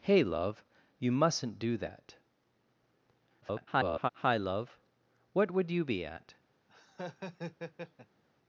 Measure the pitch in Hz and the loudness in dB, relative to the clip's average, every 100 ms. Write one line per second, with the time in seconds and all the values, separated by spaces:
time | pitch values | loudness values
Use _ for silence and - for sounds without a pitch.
0 | - 196 107 80 92 107 _ _ _ _ | 6 6 6 0 -2 -4 _ _ _ _
1 | 123 127 165 - 123 98 113 113 85 - | 0 4 2 2 -6 -6 -4 -2 -6 -10
2 | - - _ _ _ _ _ _ _ _ | -20 -20 _ _ _ _ _ _ _ _
3 | _ _ _ _ - 107 - 139 95 82 | _ _ _ _ -6 -6 -2 0 0 -2
4 | 127 - 131 113 95 98 120 - _ _ | -4 -2 0 2 0 -4 -6 -16 _ _
5 | _ _ _ 180 208 185 170 175 147 95 | _ _ _ 0 0 0 0 -2 0 -2
6 | 78 78 - - _ _ _ - - - | -4 -10 -18 -20 _ _ _ -20 -20 -12
7 | 180 - 190 180 170 - 165 - 170 _ | -12 -10 -14 -10 -12 -10 -16 -14 -16 _
8 | - _ _ _ | -20 _ _ _